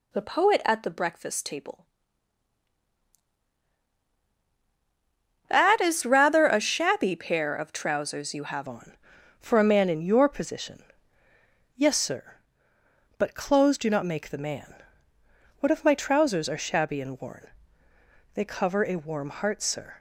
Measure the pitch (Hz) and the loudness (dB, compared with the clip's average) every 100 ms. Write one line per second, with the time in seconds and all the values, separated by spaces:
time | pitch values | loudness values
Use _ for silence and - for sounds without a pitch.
0 | _ 208 202 - 403 403 - 220 190 165 | _ -8 -6 2 4 4 2 -2 -4 -4
1 | 170 - 147 - - 143 - - _ _ | -6 -4 -8 -8 -8 -10 -12 -18 _ _
2 | _ _ _ _ _ _ _ _ _ _ | _ _ _ _ _ _ _ _ _ _
3 | _ _ _ _ _ _ _ _ _ _ | _ _ _ _ _ _ _ _ _ _
4 | _ _ _ _ _ _ _ _ _ _ | _ _ _ _ _ _ _ _ _ _
5 | _ _ _ _ _ 277 359 440 359 330 | _ _ _ _ _ 4 4 4 2 0
6 | 240 269 294 320 269 214 214 - 339 403 | 2 6 6 6 4 2 0 -2 0 0
7 | 196 180 - 165 147 147 156 - 170 147 | 0 -2 -2 -2 -2 -4 -8 -6 -4 -2
8 | 143 147 147 147 143 147 139 123 - _ | -4 -8 -8 -10 -8 -8 -8 -14 -18 _
9 | _ - _ _ - 226 214 208 185 156 | _ -20 _ _ 0 4 6 4 4 0
10 | 170 226 277 - 165 - - - _ _ | 2 4 4 0 -8 -8 -12 -16 _ _
11 | _ _ _ _ _ _ _ - 294 - | _ _ _ _ _ _ _ 0 0 2
12 | - 127 - - _ _ _ _ _ _ | -4 -8 -10 -20 _ _ _ _ _ _
13 | _ _ 202 - - 277 285 269 226 208 | _ _ -4 -4 0 4 4 2 0 0
14 | 175 156 - 143 147 135 - - - _ | -2 -6 -8 -10 -8 -8 -12 -20 -20 _
15 | _ _ _ _ _ _ 285 311 311 285 | _ _ _ _ _ _ -2 0 0 0
16 | - 277 311 185 151 151 - 170 156 143 | 0 2 2 0 -4 -6 -2 -2 -2 -4
17 | 131 131 123 - - - _ _ _ _ | -8 -10 -12 -14 -20 -20 _ _ _ _
18 | _ _ _ - 202 - 185 202 214 180 | _ _ _ -8 -6 -2 -2 0 -2 -4
19 | 151 151 143 - 202 208 - - - - | -6 -8 -8 -4 -4 -4 -6 -8 -12 -20